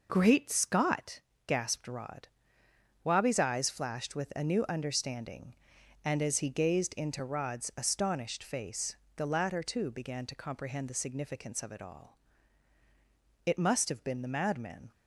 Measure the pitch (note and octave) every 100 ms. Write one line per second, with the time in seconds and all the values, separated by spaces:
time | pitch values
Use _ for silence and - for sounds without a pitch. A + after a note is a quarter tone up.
0 | - F#3+ F#3+ C#4+ - - - F#3+ D4+ -
1 | - - _ _ - C3 A#2 - - B2
2 | A2 - - _ _ _ _ _ _ _
3 | D#3 F3 A#3+ A3 C#3 B2 C3+ - C3 A#2
4 | - D3 C#3 - D3+ F#3+ - E3 D3 C3+
5 | C#3 A#2+ A2+ C#2+ - - _ - - -
6 | D3+ D3+ D3+ C#3 C#3+ C3 D#3+ F3+ F3+ -
7 | D3+ C#3+ C3 D3 C3+ A#2+ - - - -
8 | G3 D#3+ A#2 - - C#3 G2 - - -
9 | _ - D3 D#3 F#3 F3+ E3 A#3+ E3 A#2+
10 | B2+ B2+ B2 - - C3+ C3 C#3 C3 B2
11 | C#3 C3+ C#3+ C3 A#2+ G#2+ G#2+ G#2 F#2+ D#2+
12 | - _ _ _ _ _ _ _ _ _
13 | _ _ _ _ - F3 F3 B3 - C#3
14 | - B2+ B2+ C#3 G3 D3 A2 - A#2 _